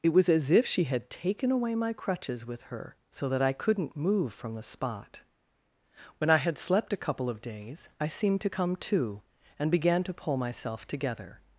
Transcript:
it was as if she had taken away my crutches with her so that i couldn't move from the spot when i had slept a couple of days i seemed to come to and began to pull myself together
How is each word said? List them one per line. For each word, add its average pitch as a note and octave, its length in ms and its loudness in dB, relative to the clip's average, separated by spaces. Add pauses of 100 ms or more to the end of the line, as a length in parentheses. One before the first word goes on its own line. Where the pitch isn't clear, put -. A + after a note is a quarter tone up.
it E3 100 4
was F3+ 160 6
as D#3+ 200 4
if G3+ 160 6
she - 200 2
had B2+ 260 -2
taken G#3 400 -2
away A#3+ 240 0
my A3+ 180 0
crutches C3+ 520 -4
with A#2+ 180 -8
her - 340 -10 (140)
so - 180 -4
that C3 120 2
i C3+ 120 4
couldn't F#3+ 420 0
move D#3+ 380 0
from A2+ 220 -8
the A2 80 -8
spot - 580 -8 (960)
when D3+ 140 2
i D#3 60 8
had D3 200 -2
slept - 340 0
a G3 120 -4
couple B2+ 260 -2
of A2 120 -6
days G#2+ 480 -12 (100)
i D3+ 80 0
seemed G3 340 0
to G3 80 0
come F3+ 300 0
to A#2 440 -2 (360)
and D3+ 120 2
began E3+ 340 2
to F3+ 100 -4
pull C#3+ 240 -2
myself A#2+ 500 -6
together B2 540 -6 (160)